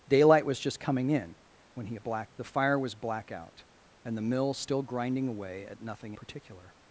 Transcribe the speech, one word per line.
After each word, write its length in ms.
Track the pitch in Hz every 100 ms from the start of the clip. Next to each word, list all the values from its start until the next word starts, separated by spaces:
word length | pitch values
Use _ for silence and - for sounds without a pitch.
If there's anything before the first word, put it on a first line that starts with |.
| -
Daylight 380 | 139 151 156
was 160 | 123 131
just 200 | 139 -
coming 300 | - 131 127
in 260 | 151 85 85 - - -
when 120 | - 104
he 100 | 110
black. 360 | 117 110 113 -
The 80 |
fire 340 | 123 143 135 139
was 160 | 131
black 360 | 110 117 110 -
out, 340 | 98 82 - - - - -
and 140 | 120 113
the 40 |
mill 320 | 110 127 139
still 280 | 135 - 139
grinding 460 | 131 123 123 131 131
away 380 | 107 95 95 101
at 140 | -
nothing 340 | 113 104 110
particular. 640 | 104 - 147 - 92 92 - -